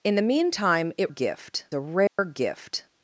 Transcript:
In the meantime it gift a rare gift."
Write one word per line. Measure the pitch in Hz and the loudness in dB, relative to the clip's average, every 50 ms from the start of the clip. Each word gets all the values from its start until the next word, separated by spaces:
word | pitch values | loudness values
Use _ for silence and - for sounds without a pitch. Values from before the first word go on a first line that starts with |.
| _ | _
In | 214 208 | 2 2
the | 202 208 | 2 2
meantime | 226 262 302 339 359 339 214 208 185 170 165 165 165 - | 4 2 2 2 2 0 0 2 2 2 2 2 -2 -2
it | - 196 | -2 -2
gift | 156 147 - 127 101 - - - - - - - _ | -2 -2 -2 -4 -4 -4 -6 -14 -12 -12 -12 -8 _
a | 151 139 | -6 -6
rare | 139 151 165 185 196 202 _ - 196 | -6 -2 2 2 2 2 _ -2 -4
gift." | 175 143 - 123 95 - - - - - - - _ _ _ | -4 -2 -2 -2 -2 -2 -8 -12 -10 -10 -10 -10 _ _ _